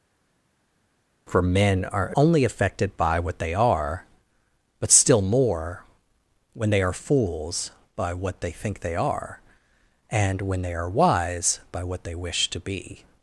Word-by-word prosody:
For - - +2
men 95 +1 +2
are 100 -1 -4
only 150 0 +5
affected 100 -3 -1
by 80 +1 +1
what 85 - -7
they - - -4
are; - - 0 0.8
but - - -4
still - - +10
more, 95 -6 -1 0.7
when 110 -2 -2
they 100 -2 +3
are 90 0 0
fools, 135 +2 -2 0.2
by 85 - -4
what 90 +1 -7
they 85 - -5
think 100 +2 -8
they 85 0 -5
are; - - -4 0.7
and 95 -2 -1
when 95 -2 -4
they 90 -1 -6
are 85 +1 -5
wise, 90 - +2
by 90 - -8
what 90 0 -8
they 85 - -10
wish 85 -2 -1
to - - -7
be. 95 -2 -10
95 Hz, 150 wpm, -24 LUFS, 85-105 Hz, 0.8 s, still